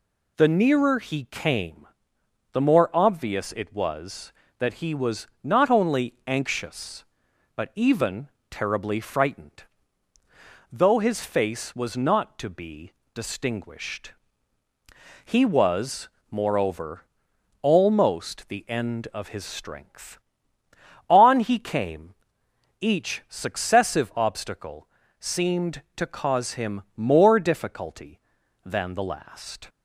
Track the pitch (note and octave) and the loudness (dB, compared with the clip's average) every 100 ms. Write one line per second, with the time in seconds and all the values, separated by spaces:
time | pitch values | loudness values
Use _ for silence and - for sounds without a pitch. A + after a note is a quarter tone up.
0 | _ _ _ - D#3 E3 B3 D4 C#4 B3+ | _ _ _ 2 4 6 4 4 2 0
1 | - D3+ B2+ - D#3+ A#2+ F2 D2 - _ | -4 -8 -8 -4 -2 0 -4 -10 -20 _
2 | _ _ _ _ _ B2+ C#3+ D#3+ E3+ E3 | _ _ _ _ _ -2 4 4 4 4
3 | G#3 E3+ A2+ G2 - - G2+ G#2 F2 D#2 | 2 2 -4 -4 -6 -10 -8 -4 -4 -4
4 | F2+ - - _ _ _ B2 - E3 D3 | -12 -16 -18 _ _ _ -4 -4 -6 -2
5 | B2 A2 - _ C3+ A3 C#4 A#3+ F3 C3+ | -4 -4 -12 _ 0 2 4 4 4 0
6 | B2 _ - C3 C3+ - D#2+ - - - | -2 _ -4 -2 -2 -6 -8 -14 -16 -18
7 | _ _ _ _ _ - A2 - B3 A3+ | _ _ _ _ _ -10 -8 0 2 2
8 | A2 F#2+ C#3+ _ _ - G#2 G#2 G#2 G#2+ | 0 -2 -12 _ _ -6 -2 -2 -2 -4
9 | - C#3 C#3 - D2 - _ _ _ _ | -4 -2 -2 -4 -20 -20 _ _ _ _
10 | _ _ _ _ - - _ A#2 F#3 A3+ | _ _ _ _ -20 -20 _ 2 4 4
11 | A3 A3 - D3+ A2 A2+ - B2 A#2+ B2 | 0 -2 -4 0 0 -4 -12 -6 -6 -2
12 | C3+ G#3 - - G#2+ F2 E2 D2+ E2+ _ | 0 0 -2 -10 -12 -10 -14 -14 -18 _
13 | _ - A2+ - C3 G#2+ - D#2 - - | _ -12 -10 -6 -6 -6 -10 -16 -14 -14
14 | - _ _ _ _ _ _ _ _ _ | -16 _ _ _ _ _ _ _ _ _
15 | - - - A#3 C4 C#3+ F#2+ F2+ C3 - | -20 -20 -2 2 4 4 4 2 -4 -10
16 | - _ _ G#2 G#2 G#2 G2 E2+ D#2+ E2+ | -14 _ _ -4 0 2 0 -4 -12 -12
17 | _ _ _ _ _ _ C#3 E3+ G3 G#3+ | _ _ _ _ _ _ 4 6 6 4
18 | C#3 E2+ - - - G2+ - A#2 A#2+ A#2 | 2 0 -8 -16 -12 -12 -6 -4 -4 -6
19 | A2 G#2+ G2+ G#2 - - - D2 C2+ - | -8 -10 -10 -10 -10 -12 -12 -16 -18 -20
20 | - - _ _ _ _ _ _ - - | -20 -20 _ _ _ _ _ _ -20 -20
21 | _ F3+ A#3 C4 A3 A#3+ - D3 F2+ D#2 | _ 8 8 6 0 -4 -2 -4 -4 -10
22 | E2 _ _ _ _ _ _ _ A3 F#3+ | -18 _ _ _ _ _ _ _ -2 -2
23 | - - _ - - - - A#3+ A#3 E3 | -4 -12 _ -10 -10 -8 4 4 4 -2
24 | A#2 - A2 - - F#2+ E2 D2+ _ _ | -2 -2 -2 -2 -12 -12 -12 -16 _ _
25 | _ _ - - F3+ F3 F3 D3 _ - | _ _ -8 -2 -2 -2 -4 -8 _ -8
26 | E3+ - C#3+ C3 A#2+ - A2+ G2+ - - | -8 -4 -2 -2 -2 -8 -6 -8 -12 -6
27 | A2+ D3 G3+ A3 E3+ D#3 G#2+ - E2 - | 4 8 8 6 2 -2 -6 -10 -12 -12
28 | D2 D2+ _ _ _ _ F#2 G#2 F2+ F#2 | -20 -20 _ _ _ _ -6 -4 -4 -6
29 | G2 C#2+ - - - - - _ | -6 -8 -12 -20 -18 -18 -20 _